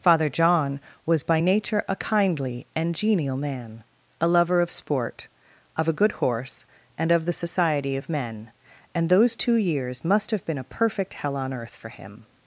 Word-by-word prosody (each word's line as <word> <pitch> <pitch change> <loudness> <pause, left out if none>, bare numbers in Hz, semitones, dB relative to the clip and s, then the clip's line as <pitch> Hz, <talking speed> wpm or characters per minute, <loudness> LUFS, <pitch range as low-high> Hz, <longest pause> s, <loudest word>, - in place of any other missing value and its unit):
Father 165 -4 +4
John 160 -2 +2 0.3
was 165 -2 +2
by 160 +3 +1
nature 205 +5 +1
a 195 - -2
kindly 155 - -1
and 165 +1 -1
genial 175 -11 +1
man, 125 -6 -6 0.4
a 170 - +3
lover 175 0 +4
of 175 - -1
sport, 130 -6 -1 0.5
of 160 0 0
a - - +1
good 210 +5 +2
horse, 125 +2 0 0.3
and 165 +2 +1
of 170 -1 +3
the 175 - 0
society 155 -6 +2
of 135 - -6
men, 115 -8 -5 0.4
and 165 -1 0
those 225 +6 +5
two 240 -1 +2
years 140 - -1
must 205 +6 +2
have 215 -4 -2
been 160 -4 -3
a 130 - -6
perfect 200 - -2
hell 140 -1 -4
on 135 -1 -3
earth 115 -5 -8
for 100 +4 -12
him. 105 +1 -15
160 Hz, 185 wpm, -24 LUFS, 130-180 Hz, 0.5 s, those